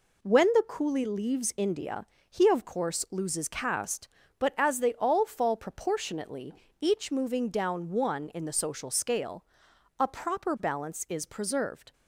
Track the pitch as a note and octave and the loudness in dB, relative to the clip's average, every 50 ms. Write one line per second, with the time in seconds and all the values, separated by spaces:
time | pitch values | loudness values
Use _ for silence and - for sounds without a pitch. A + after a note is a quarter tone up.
0 | _ _ _ _ _ G3 G#3+ C4 E4+ G#4 A#4 A4+ G#4+ - - - D4 D4 C#4 C4+ | _ _ _ _ _ 6 8 8 8 8 6 6 4 4 -4 -2 -2 0 0 0
1 | B3 A3 G#3 G3+ G#3 A#3 C4+ C4 A#3 - - - G3+ G3+ F3 D3 - - A2 - | 0 0 -2 -2 0 -2 -2 0 -2 -4 -2 -2 -2 0 0 -2 -4 -6 -6 -8
2 | - _ _ _ _ _ - - F4 G#4+ F#4 B3 - - - F3+ F3 E3+ E3 - | -10 _ _ _ _ _ 2 6 6 6 6 4 0 -6 -4 -2 -2 -2 -2 -4
3 | - _ G3 F#3+ G3 F#3 D#3 E3 D#3 - - - C4 B3 F#3 G#2+ G2+ - - - | -6 _ -4 -4 -2 -2 -2 -4 -4 -6 -6 -4 -2 -2 -2 -2 -2 -4 -6 -8
4 | - _ _ _ _ _ _ _ B3+ C4 C4 - C#4 D4+ C4+ B3 B3 A#3+ A#3 - | -8 _ _ _ _ _ _ _ 0 0 2 2 2 2 2 2 0 0 0 2
5 | - B3 D4+ F#4+ A4 - - - A#3+ A#3 A3 A3 - G3 - - - F#4 G#4 G#4+ | 2 4 4 4 2 0 0 0 0 0 0 -2 -4 -12 -12 -4 -2 -2 -2 -2
6 | - - F3+ D#3 - - - C3+ B2+ C3+ - - _ _ _ _ C#4+ E4+ G#4+ G#4+ | -2 -6 -6 -8 -8 -8 -10 -12 -12 -12 -16 -18 _ _ _ _ 0 0 0 0
7 | - - C#4+ C4 C4 A#3+ A#3+ B3+ B3 A3 E3+ G#3+ F#3+ F#3 F3+ F3 F3 E3 F3+ A3+ | 0 -2 -2 -2 0 0 0 -2 -2 -2 -2 0 0 0 -2 -4 -4 -2 0 0
8 | C4+ A3 D3+ C#3+ D3 D#3 - E3+ D#3+ D3+ D3+ - - D#3 C#3+ - - C3 - - | 2 2 0 -2 -6 -8 -8 -6 -6 -4 -4 -2 -2 -2 -6 -6 -8 -4 -4 -4
9 | - - A#3+ G#3+ C#3 - - - _ _ _ _ - _ _ _ _ _ _ - | 0 0 -2 -2 -2 -6 -8 -12 _ _ _ _ -20 _ _ _ _ _ _ -2
10 | C4+ C4 - - - E4+ F#4 F#4+ - F#4 D#4 A3+ - D#3+ C#3+ C#3+ C#3+ D#3 E3 - | -2 -2 -2 -8 -4 -4 -4 -2 -2 -4 -4 -2 -2 -2 -2 -2 -6 -8 -8 -10
11 | - _ F3+ D#3 - _ - - G#3 F#3+ C4+ C#4 A3 - - - - - _ _ | -8 _ -6 -6 -6 _ -8 -8 -6 -2 -2 -2 -2 -4 -6 -12 -20 -20 _ _
12 | _ | _